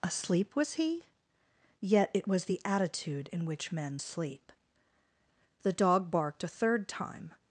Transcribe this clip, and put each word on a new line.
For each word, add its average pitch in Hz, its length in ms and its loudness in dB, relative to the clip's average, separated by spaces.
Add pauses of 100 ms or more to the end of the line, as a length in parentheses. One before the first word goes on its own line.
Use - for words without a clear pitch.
Asleep - 520 0
was 294 180 0
he? 320 320 -2 (720)
Yet 202 340 4
it 202 160 0
was 190 180 2
the 190 180 -2
attitude 170 680 -2
in 170 140 -2
which 156 260 -6
men 143 280 -4
sleep. - 540 -8 (1080)
The 196 100 2
dog 180 380 4
barked 151 320 0
a 170 60 -4
third 226 380 0
time. - 460 -10 (180)